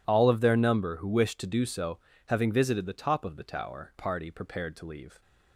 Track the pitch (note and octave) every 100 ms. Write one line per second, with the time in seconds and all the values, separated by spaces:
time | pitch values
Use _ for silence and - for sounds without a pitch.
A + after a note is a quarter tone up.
0 | - G#2+ B2 A2+ A#2 A#2 A#2 A2+ F2 D#2+
1 | G2 A2 A2 - F#2+ A#2 B2 - E2+ E2+
2 | _ _ - A#2 A#2 A2 C3 G#2+ F#2 -
3 | - D3+ F#2+ D2+ D2 C#2 A1 B1+ - -
4 | F#2+ F2+ D#2+ - E2+ - E2 D#2+ E2 D2+
5 | B1 - _ _ _